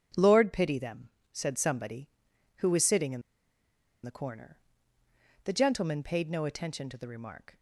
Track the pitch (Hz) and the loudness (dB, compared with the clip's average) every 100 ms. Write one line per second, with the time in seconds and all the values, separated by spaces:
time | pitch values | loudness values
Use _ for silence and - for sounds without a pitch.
0 | _ - 196 220 214 - 170 135 123 110 | _ 4 8 8 6 0 0 0 -6 -10
1 | 120 _ _ - 147 127 160 127 107 117 | -18 _ _ -4 -4 0 -2 -2 -6 -12
2 | 139 _ _ _ _ _ 185 170 - 208 | -16 _ _ _ _ _ 2 4 4 2
3 | 143 127 - _ _ _ _ _ _ _ | 0 -6 -12 _ _ _ _ _ _ _
4 | 120 - 139 113 123 156 _ _ _ _ | -16 -10 -10 -10 -18 -20 _ _ _ _
5 | _ _ _ _ - 190 269 240 165 147 | _ _ _ _ -6 0 2 2 -2 -4
6 | 139 170 160 165 151 - 165 - 135 123 | -2 -4 -2 -4 -4 -6 -10 -8 -12 -10
7 | 123 117 113 92 - _ | -12 -12 -12 -16 -20 _